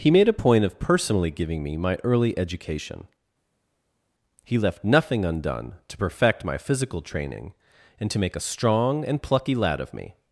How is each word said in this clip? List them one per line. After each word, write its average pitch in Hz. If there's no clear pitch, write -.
He 151
made 190
a 220
point 113
of -
personally 101
giving 80
me 73
my 90
early 120
education. 82
He 120
left 101
nothing 120
undone 73
to -
perfect 107
my 78
physical 131
training 69
and 107
to -
make 95
a -
strong 123
and 143
plucky 131
lad 85
of 65
me. 53